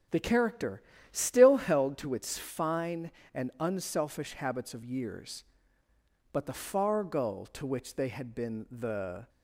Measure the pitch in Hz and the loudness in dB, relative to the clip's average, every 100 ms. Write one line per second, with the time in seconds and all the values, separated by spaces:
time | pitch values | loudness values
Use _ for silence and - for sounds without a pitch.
0 | _ 165 - 240 233 - 120 98 - - | _ -2 2 2 2 -2 -6 -6 -16 -20
1 | - - - 247 254 269 180 147 135 139 | -12 -6 0 10 10 10 4 4 2 -2
2 | 151 120 - - - - 160 165 170 170 | -4 -4 -4 -10 -10 -4 -2 0 -2 -6
3 | 165 - - - 127 - 165 190 - 175 | -8 -14 -10 -6 -6 -4 -2 -2 -2 -2
4 | 151 - 147 - 139 127 - 120 120 131 | -2 -4 -8 -6 -4 -4 -8 -12 -6 -4
5 | 117 92 - - _ _ _ _ _ _ | -4 -8 -12 -16 _ _ _ _ _ _
6 | _ _ _ 143 139 - - 196 202 214 | _ _ _ -6 -6 -10 -4 0 2 2
7 | 185 151 117 95 98 - 139 131 - - | 0 0 0 -4 -10 -10 -4 -4 -4 -4
8 | 135 110 123 113 117 110 107 123 117 104 | -4 -4 -10 -6 -4 -6 -8 -6 -4 -2
9 | 92 92 113 _ | -4 -8 -14 _